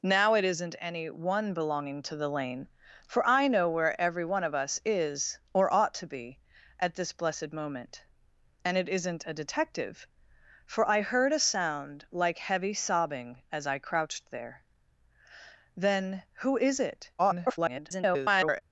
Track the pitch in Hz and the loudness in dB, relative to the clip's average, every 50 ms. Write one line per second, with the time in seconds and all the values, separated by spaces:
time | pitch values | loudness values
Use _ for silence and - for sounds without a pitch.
0 | - 190 190 196 202 214 226 214 190 185 180 160 175 170 - - - 170 170 165 | 4 4 4 6 6 6 6 6 4 2 0 0 -4 -8 -8 -8 -8 -8 -6 -6
1 | 160 160 - 165 165 180 190 208 220 208 180 165 160 151 147 147 143 139 139 147 | -8 -8 -8 -4 -2 0 0 0 0 -2 -2 -2 0 0 0 -2 -2 -4 -6 -8
2 | 143 - 160 147 147 143 143 143 135 127 123 131 - - _ _ - - - - | -8 -8 -6 -4 -2 -2 -2 -2 -4 -4 -6 -8 -10 -14 _ _ -20 -20 -20 -20
3 | - - - 240 - 233 247 269 277 277 247 196 175 170 165 165 160 160 151 - | -18 -2 0 2 4 4 4 6 4 4 4 4 4 4 2 2 2 0 2 2
4 | 175 175 170 175 170 165 196 196 175 156 151 139 139 143 - - _ 220 214 185 | 0 0 0 -2 -4 -2 0 0 0 0 0 -2 -2 -2 -4 -4 _ 0 0 2
5 | 160 147 143 143 - - - - _ _ - 190 190 - - 196 214 - - - | 0 0 -2 -4 -4 -6 -6 -10 _ _ 2 4 4 6 6 4 4 2 0 -8
6 | 180 147 139 131 117 120 131 - _ _ - - - - - - 180 180 - 185 | -10 -8 -8 -10 -10 -10 -14 -18 _ _ -20 -20 -20 -20 -4 -2 -2 -2 0 -4
7 | 180 - - - 170 165 151 - 165 143 156 156 151 147 143 127 120 - - - | -6 -6 -4 -2 -2 -2 -2 -4 -8 -8 -6 -6 -6 -6 -6 -8 -10 -12 -18 -20
8 | - _ _ _ _ _ _ _ _ _ _ _ _ 180 180 185 180 - 190 185 | -20 _ _ _ _ _ _ _ _ _ _ _ _ 0 0 0 0 0 -2 -2
9 | 170 180 170 160 - 170 156 151 151 - - 294 320 - - - 123 98 - - | -2 -2 -4 -4 -6 -8 -6 -6 -8 -4 -2 -2 -2 -2 -2 -6 -6 -6 -8 -16
10 | - _ _ _ - - - - - - - - - - - 220 220 208 208 214 | -20 _ _ _ -20 -20 -20 -20 -20 -20 -20 -20 -18 -4 0 2 4 4 4 2
11 | 202 208 240 254 262 277 311 302 - - - 196 175 160 151 147 139 143 143 143 | 2 2 2 2 4 4 2 2 2 0 0 0 0 0 -2 -4 -6 -10 -12 -14
12 | - _ - 175 175 175 170 - - - 196 185 185 202 208 - - - 185 170 | -16 _ -2 0 0 0 0 -2 -2 -2 -2 0 0 -2 -4 -4 -2 0 2 2
13 | 170 151 143 127 120 120 123 123 _ _ - 151 143 143 139 139 - - 175 165 | 2 0 -2 -8 -8 -12 -14 -16 _ _ -8 -6 -4 -4 -4 -4 -4 -2 -2 -2
14 | 160 151 - - _ - - 120 117 120 - - _ _ _ _ _ _ _ _ | -2 -2 -6 -12 _ -12 -10 -10 -10 -10 -14 -18 _ _ _ _ _ _ _ _
15 | _ _ _ _ - - - - - - - _ _ _ _ 180 180 202 196 196 | _ _ _ _ -20 -20 -20 -20 -20 -20 -20 _ _ _ _ 0 2 2 2 2
16 | 190 185 190 190 - _ _ - - 262 269 233 254 269 269 285 240 151 - _ | 0 -2 -6 -8 -10 _ _ -4 -2 0 2 4 2 2 2 2 -2 -4 -4 _
17 | - - _ - 180 202 180 175 170 254 - - 170 165 123 139 151 147 180 190 | -18 -18 _ 2 2 2 2 2 0 -2 0 0 -2 -2 -2 -6 -10 -8 -6 0
18 | 185 190 180 143 135 175 202 190 185 156 135 - _ _ | 0 2 2 2 2 2 4 4 4 2 0 -2 _ _